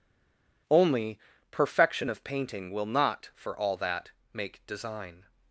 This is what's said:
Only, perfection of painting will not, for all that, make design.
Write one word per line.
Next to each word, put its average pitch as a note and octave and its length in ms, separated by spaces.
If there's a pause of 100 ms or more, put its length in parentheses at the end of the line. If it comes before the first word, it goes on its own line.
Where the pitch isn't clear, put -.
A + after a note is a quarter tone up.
(680)
Only, C3+ 500 (320)
perfection - 580
of A2+ 160
painting A#2+ 460
will G#2 160
not, B2 480
for - 240
all G2+ 200
that, F2+ 340 (220)
make G#2 320
design. G2+ 600 (240)